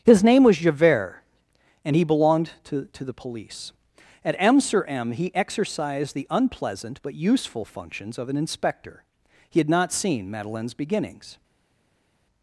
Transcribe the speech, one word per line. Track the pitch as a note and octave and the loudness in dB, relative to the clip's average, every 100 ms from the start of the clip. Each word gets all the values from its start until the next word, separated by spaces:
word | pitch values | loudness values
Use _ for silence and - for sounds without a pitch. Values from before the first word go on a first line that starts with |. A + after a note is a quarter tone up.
His | - G#3+ | 8 8
name | A3 C4 | 8 8
was | B3+ D#3 | 6 6
Javert, | E3 C#3+ E3 B2 F#2 - _ _ _ _ _ _ | 0 4 4 4 -2 -12 _ _ _ _ _ _
and | D#3 | -2
he | D#3 | 0
belonged | D#3+ D#3 D#3 D#3+ E3 - | 2 2 2 2 -2 -10
to | - C#3+ | -10 -10
to | C3+ - | -10 -14
the | C3+ | -14
police. | - B2+ A#2 F#2+ - - _ _ _ _ _ | -12 -14 -14 -14 -18 -18 _ _ _ _ _
At | F3 - | -6 0
M | G3 C#4 | 4 4
sur | - G#3 | 2 -2
M. | D3+ C3+ A#2 | -2 -6 -6
he | A#2 F3+ | -4 -4
exercised | F3 G3+ - G3 - D3 C#3 D3 | -2 -4 -4 -6 -6 -6 -6 -6
the | C#3+ - | -8 -4
unpleasant | F3+ C4 - A#2+ G2 A2+ C3 | -2 -2 -2 -8 -8 -14 -12
but | D3 | -14
useful | D3 F3 B3+ - A#2 | -6 0 0 -2 -12
functions | G2+ G2+ E2 - G2+ A#2 | -12 -14 -14 -14 -12 -12
of | B2 | -6
an | C#3+ | -6
inspector. | D#3+ - E3+ - - - _ _ _ _ _ | -6 -4 -4 -4 -18 -20 _ _ _ _ _
He | E3+ | 0
had | D3 | 2
not | E3+ F3+ | 0 0
seen | - G3+ B2+ F#2 | -2 -2 -4 -6
Madeleine's | G#2+ G#2 A2+ A#2+ | -10 -8 -8 -10
beginnings. | A#2+ D3 G#3 A2 - - - _ _ _ _ _ _ _ _ _ _ | -10 -6 -4 -6 -12 -20 -20 _ _ _ _ _ _ _ _ _ _